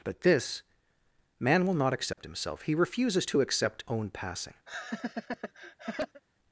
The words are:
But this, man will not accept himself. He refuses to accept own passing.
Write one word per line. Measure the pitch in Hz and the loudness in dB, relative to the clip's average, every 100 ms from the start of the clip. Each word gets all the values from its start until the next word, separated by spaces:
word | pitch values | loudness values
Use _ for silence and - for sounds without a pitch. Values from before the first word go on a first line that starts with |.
But | - 92 | -8 2
this, | 180 147 - - _ _ _ _ _ _ _ _ | 4 6 2 -8 _ _ _ _ _ _ _ _
man | 120 170 | 4 4
will | 185 | 4
not | 170 131 | 2 2
accept | 127 - - | 0 -4 -6
himself. | 76 82 - 76 | -8 -8 -6 -4
He | - | -2
refuses | 156 175 - 247 185 | 2 2 2 0 0
to | - 147 | 2 2
accept | 123 - 113 - - | 2 2 0 -2 -4
own | 113 107 | -4 -4
passing. | - 92 82 - - - - - 220 233 - - - - - 359 - - - 302 285 _ _ _ | -6 -8 -8 -10 -14 -14 -12 -8 -8 -6 -8 -10 -10 -10 -14 -20 -12 -10 -6 -6 -8 _ _ _